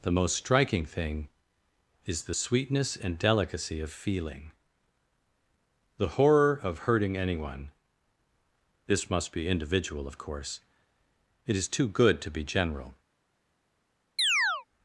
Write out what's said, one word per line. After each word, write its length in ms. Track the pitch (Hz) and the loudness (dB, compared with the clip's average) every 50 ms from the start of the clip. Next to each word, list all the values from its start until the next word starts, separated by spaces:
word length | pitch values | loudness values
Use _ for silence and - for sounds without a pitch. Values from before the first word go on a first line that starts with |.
| - | 2
The 80 | 95 | 2
most 240 | 87 90 90 87 - | 2 4 4 2 0
striking 480 | - - - 127 131 139 - - 87 80 | -4 0 4 4 4 4 4 0 -2 -2
thing 440 | - - 90 82 78 76 78 76 - _ _ _ _ _ _ _ _ _ _ _ _ _ _ _ | -4 -6 -4 -4 -4 -4 -6 -8 -10 _ _ _ _ _ _ _ _ _ _ _ _ _ _ _
is 160 | - 87 - - | -6 -6 -6 -4
the 100 | - | -4
sweetness 640 | 85 - - - 120 127 135 131 135 139 135 - - | -4 -4 -2 0 0 0 0 0 -2 -2 -2 -2 -6
and 240 | - - 95 87 82 | -4 -4 -4 -2 2
delicacy 640 | - 107 110 107 90 - - 85 - - 82 78 | 2 4 4 4 2 -2 -4 -8 -8 -6 -6 -6
of 100 | 78 78 | -6 -8
feeling, 600 | - - - 104 98 92 82 78 69 67 73 78 _ _ _ _ _ _ _ _ _ _ _ _ _ _ _ _ _ _ _ _ _ _ _ _ _ _ _ _ _ | -10 -6 -4 -2 -2 -2 -4 -6 -8 -12 -16 -18 _ _ _ _ _ _ _ _ _ _ _ _ _ _ _ _ _ _ _ _ _ _ _ _ _ _ _ _ _
the 180 | - 104 85 - | -2 -2 0 4
horror 460 | - 139 147 151 147 143 143 143 139 - | 4 6 8 8 8 6 4 2 0 -4
of 160 | 95 82 82 | -4 -4 -2
hurting 380 | - - 117 110 104 95 95 | 0 2 2 2 2 0 0
anyone 540 | 95 92 92 90 80 76 71 65 67 69 71 _ _ _ _ _ _ _ _ _ _ _ _ _ _ _ _ _ _ _ _ _ _ _ | 0 0 0 0 -2 -4 -8 -8 -10 -12 -14 _ _ _ _ _ _ _ _ _ _ _ _ _ _ _ _ _ _ _ _ _ _ _
(this 240 | - 101 92 - - | 0 0 0 0 -2
must 220 | 95 87 - - - | -2 -2 -2 -4 -6
be 160 | 90 80 87 | -6 -2 0
individual, 580 | 95 85 76 73 90 95 85 - 78 73 69 | 0 0 0 0 0 0 0 -2 -8 -8 -8
of 100 | 69 69 | -8 -12
course: 440 | - - - 73 71 71 - - - _ _ _ _ _ _ _ _ _ _ _ _ _ _ _ _ _ | -12 -10 -10 -8 -8 -8 -10 -12 -14 _ _ _ _ _ _ _ _ _ _ _ _ _ _ _ _ _
it 100 | - 107 | -2 -2
is 100 | 95 87 | -2 -2
too 220 | - - - 123 110 | -4 -2 -2 -2 0
good 320 | 95 - 123 107 90 78 | 4 6 6 6 6 4
to 100 | - - | -2 -8
be 140 | 76 80 76 | -8 -8 -8
general). 500 | - - 98 90 82 76 69 64 - - _ _ _ _ _ _ _ _ _ _ _ _ _ _ _ _ _ _ _ _ _ _ _ _ - - - 1077 1077 988 762 719 587 494 _ _ _ | -2 0 0 0 0 -2 -6 -10 -14 -18 _ _ _ _ _ _ _ _ _ _ _ _ _ _ _ _ _ _ _ _ _ _ _ _ 0 0 0 2 2 0 0 -2 -4 -8 _ _ _